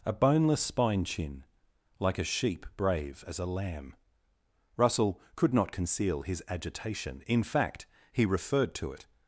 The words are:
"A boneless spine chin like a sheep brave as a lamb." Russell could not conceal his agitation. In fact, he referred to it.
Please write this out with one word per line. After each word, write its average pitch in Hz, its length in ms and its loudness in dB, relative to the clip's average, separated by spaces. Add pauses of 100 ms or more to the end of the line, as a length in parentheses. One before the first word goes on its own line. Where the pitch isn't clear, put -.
"A 107 100 -2
boneless 151 480 4
spine 107 440 2
chin 71 380 -6 (560)
like 95 180 0
a 95 60 -2
sheep - 420 -2 (120)
brave 80 500 -2
as 87 120 -8
a 90 60 -4
lamb." 90 500 -6 (840)
Russell 117 420 2 (160)
could 147 180 2
not 104 200 2
conceal 87 480 -2
his 90 260 -4
agitation. 87 800 -8
In 117 160 2
fact, - 420 -2 (280)
he 120 120 4
referred 95 500 2
to 69 180 -6
it. - 140 -16 (200)